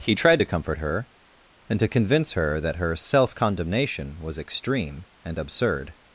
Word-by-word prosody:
He 110 -2 +3
tried 165 +8 +6
to - - +3
comfort 80 -3 -3
her, 75 -1 -4 0.6
and - - 0
to 110 - +3
convince 145 +8 +3
her 80 -3 0
that 80 +1 -3
her 85 -2 -2
self 130 - +4
condemnation 90 - -1
was 80 -1 -8
extreme 70 -1 -3 0.2
and 85 0 -8
absurd. 75 -1 -1
85 Hz, 165 wpm, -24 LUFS, 80-115 Hz, 0.6 s, tried